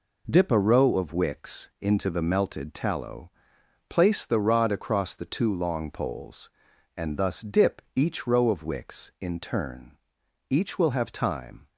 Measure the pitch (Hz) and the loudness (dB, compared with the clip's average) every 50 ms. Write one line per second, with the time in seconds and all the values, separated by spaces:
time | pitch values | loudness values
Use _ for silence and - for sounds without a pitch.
0 | _ _ _ _ _ - 110 170 185 - 123 107 95 104 117 127 139 127 90 92 | _ _ _ _ _ 4 4 4 6 6 4 4 6 6 6 6 6 4 2 0
1 | 90 76 80 87 90 76 69 _ - - - - - - _ _ - 101 104 98 | -2 -2 0 0 0 0 -2 _ -12 -12 -12 -12 -14 -16 _ _ 0 2 2 2
2 | - 95 82 85 82 85 90 95 98 - - - 69 78 - - - 107 90 73 | 2 -2 -2 0 0 2 2 0 0 -2 -4 -8 -8 -8 -8 -4 -4 -2 -2 -2
3 | 60 55 55 58 82 - _ _ _ _ _ _ _ _ _ _ _ _ - - | -6 -8 -10 -12 -14 -16 _ _ _ _ _ _ _ _ _ _ _ _ 2 4
4 | 175 208 208 - - - 117 110 101 107 113 117 113 107 104 - - - 113 101 | 4 4 4 0 -2 0 0 2 4 4 4 4 4 2 0 -2 -2 0 0 0
5 | 95 - - - - - - - 120 110 101 87 87 87 85 80 78 78 - - | 0 -2 -6 -10 -10 -10 -2 0 0 0 2 0 0 -2 -2 -2 -4 -6 -4 -4
6 | 78 62 60 62 69 57 - - - - _ _ _ _ _ _ _ _ _ - | -4 -4 -4 -8 -10 -12 -14 -18 -18 -20 _ _ _ _ _ _ _ _ _ -4
7 | 82 80 76 73 95 92 90 - - 104 101 208 196 - - - _ _ _ 127 | -4 -2 0 0 0 -2 -2 -4 -10 0 4 4 4 4 2 -4 _ _ _ 0
8 | 143 170 - - - 123 120 123 123 117 101 78 78 78 73 64 - - - - | 0 0 -2 -4 -2 0 2 2 4 2 0 0 -2 -6 -6 -6 -8 -12 -16 -16
9 | - - _ _ 95 90 85 78 - - - 107 78 67 62 62 62 64 - _ | -16 -18 _ _ -6 -4 -4 -6 -6 -4 -4 -2 -2 -4 -8 -12 -16 -20 -20 _
10 | _ _ _ _ _ _ _ _ _ _ 127 156 196 - - - 170 151 120 131 | _ _ _ _ _ _ _ _ _ _ 0 0 0 -2 -2 0 0 0 2 0
11 | 117 - - - 127 101 80 65 62 58 53 55 - _ _ | -2 -4 -2 -2 -2 -2 -2 -4 -8 -12 -18 -20 -20 _ _